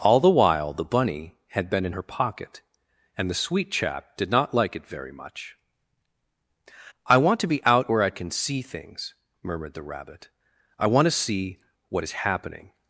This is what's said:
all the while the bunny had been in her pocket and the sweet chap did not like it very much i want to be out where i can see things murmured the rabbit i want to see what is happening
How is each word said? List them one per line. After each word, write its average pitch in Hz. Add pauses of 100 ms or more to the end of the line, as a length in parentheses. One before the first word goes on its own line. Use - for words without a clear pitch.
all 113
the 180
while 82
the 80
bunny 85 (140)
had 92
been 95
in 90
her 92
pocket - (540)
and 92
the 90
sweet 190
chap -
did 92
not 127
like 117
it 76
very 67
much - (1500)
i 127
want 175
to 196
be 156
out 123
where 113
i 95
can 87
see 135
things - (260)
murmured 80
the 82
rabbit 71 (480)
i -
want 131
to 160
see 98 (260)
what 85
is -
happening 87 (160)